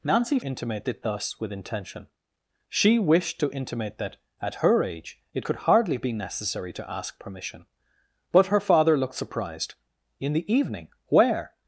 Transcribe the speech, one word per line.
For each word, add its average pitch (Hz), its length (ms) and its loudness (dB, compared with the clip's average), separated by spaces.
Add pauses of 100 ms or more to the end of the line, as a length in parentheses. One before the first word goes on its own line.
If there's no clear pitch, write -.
Nancy 233 380 2
intimate 113 460 -4
it 123 160 -4
thus 107 360 -4
with 104 140 -4
intention. 98 540 -8 (600)
She 226 320 2
wished 180 400 2
to 147 120 0
intimate 120 460 -6
that, 104 200 -6 (240)
at 104 140 -4
her 196 280 2
age, 85 360 -8 (140)
it - 120 -4
could - 240 -4
hardly 185 300 4
be 120 160 -2
necessary 95 600 -6
to - 180 -10
ask 92 280 -8
permission. 92 480 -12 (640)
But 185 160 8
her 202 140 2
father 160 360 4
looked 131 180 -2
surprised. 87 600 -8 (440)
'In 143 140 -4
the 170 180 -2
evening? 143 380 -2 (200)
Where? 220 440 4 (140)